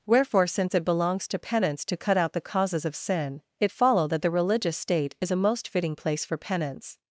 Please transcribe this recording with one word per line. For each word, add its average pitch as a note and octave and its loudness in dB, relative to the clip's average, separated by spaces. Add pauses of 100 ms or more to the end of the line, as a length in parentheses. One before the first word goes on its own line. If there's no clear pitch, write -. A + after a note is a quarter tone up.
Wherefore G#3+ 4
since F#3 -2
it E3+ 2
belongs F3 0
to F3+ -4
penance F#3+ -2
to F3+ -4
cut G3 0
out E3 0
the E3 -2
causes F#3 -2
of D3 -4
sin, D3+ -4 (180)
it G#3 2
follow A3+ 4
that D#3 0
the E3+ 2
religious F3+ 0
state D3+ -2
is F3+ -4
a F#3 2
most G3+ 0
fitting E3+ -2
place D3+ -4
for D#3 -4
penance. D#3 -6 (240)